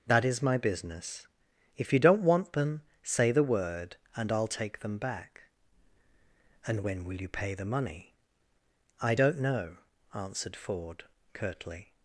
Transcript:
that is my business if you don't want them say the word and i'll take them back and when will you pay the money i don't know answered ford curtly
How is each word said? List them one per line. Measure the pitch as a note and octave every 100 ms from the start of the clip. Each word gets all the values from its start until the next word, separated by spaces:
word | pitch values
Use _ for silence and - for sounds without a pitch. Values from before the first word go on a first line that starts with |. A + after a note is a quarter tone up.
| -
that | A#2
is | B2+ A#2+
my | - G#2+
business | A2 F2+ F2 E2 - - - _ _ _ _ -
if | A#2+
you | C#3
don't | D#3 G#3
want | E3+ F3 F#3+
them | D3 D3 D3+ - _
say | - - A#2
the | C3
word | C#3+ G#2+ F2 F2 F2 - _ -
and | G#2+
i'll | A2 A2
take | - G#2+ -
them | G#2+ G#2
back | C3 G2 - - - _ _ _ _ _ _ _ _ _ _ _ -
and | A2
when | G2+ F#2
will | F2+ F#2
you | F#2+
pay | - G2+
the | F#2+ G2
money | C3 A#2+ D#2+ - _ _ _ _ _ _ _ _ _
i | A#2+
don't | A#2 C3+ D#3+
know | C3+ B2 E2 F2 _ _ _
answered | - F#2+ G2 - -
ford | - F#2 E2 E2 - _ _
curtly | - G2+ E2 - E2 G2 _